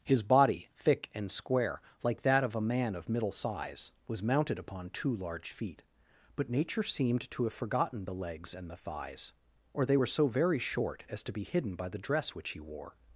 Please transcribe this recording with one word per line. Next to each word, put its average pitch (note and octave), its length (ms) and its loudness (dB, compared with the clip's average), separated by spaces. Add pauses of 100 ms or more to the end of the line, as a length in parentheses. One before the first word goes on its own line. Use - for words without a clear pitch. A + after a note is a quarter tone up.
His B2+ 200 4
body, A#2+ 520 6
thick - 380 2
and G#2 180 -4
square, - 500 0 (200)
like A#2+ 220 -2
that C3+ 200 4
of A#2 120 -4
a A2 60 0
man A#2 340 0
of F2 140 -6
middle A2 220 0
size, F2 600 -4 (160)
was G2+ 160 -4
mounted C3 340 2
upon F2+ 320 -8
two - 260 -2
large E2+ 360 -8
feet; - 320 -8 (520)
but C3+ 140 -2
nature C#3+ 320 0
seemed B2 480 2
to - 140 -2
have A2+ 100 0
forgotten A#2+ 520 -2
the F#2 120 -6
legs E2+ 400 -6
and F2+ 160 -10
the E2 60 -10
thighs, C#2+ 560 -8 (400)
or C#3 120 2
they C3+ 120 4
were C3 100 4
so D3+ 220 4
very C3+ 320 2
short - 500 -4
as - 140 -6
to G2+ 100 -4
be G2 120 -4
hidden C3 300 -2
by F2+ 140 -4
the G2+ 80 -6
dress C#3+ 380 -2
which - 160 -8
he D#2 100 -10
wore. D2+ 340 -12 (200)